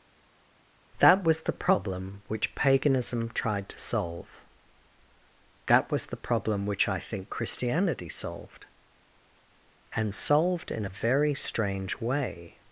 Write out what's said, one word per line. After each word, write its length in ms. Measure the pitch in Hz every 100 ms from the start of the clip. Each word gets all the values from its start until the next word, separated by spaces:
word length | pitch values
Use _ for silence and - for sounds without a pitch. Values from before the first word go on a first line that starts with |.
| _ _ _ _ _ _ _ _ _ -
That 260 | 143 196
was 160 | 170 156
the 120 | -
problem 680 | - - 180 98 92 95 98 -
which 260 | 110 -
Paganism 760 | - 139 135 147 135 120 120 117
tried 340 | - 117 104 98
to 120 | -
solve: 640 | - 113 87 85 - - - _ _ _ _ _ _ _ _ _ _ _ -
that 240 | 123 -
was 140 | 143
the 120 | - -
problem 480 | - 117 110 101
which 220 | 101 101 -
I 140 | 95
think 280 | - 101 92
Christianity 800 | - 113 - 123 143 190 127 85
solved 580 | - 90 85 87 - - _ _ _ _ _ _ _ _ _ _ _ _
and 180 | - 110
solved 560 | - - 147 180 175 -
in 160 | -
a 60 | 101
very 460 | 92 113 139 151
strange 680 | 139 - - 104 98 98 -
way. 600 | 117 143 113 85 87 - -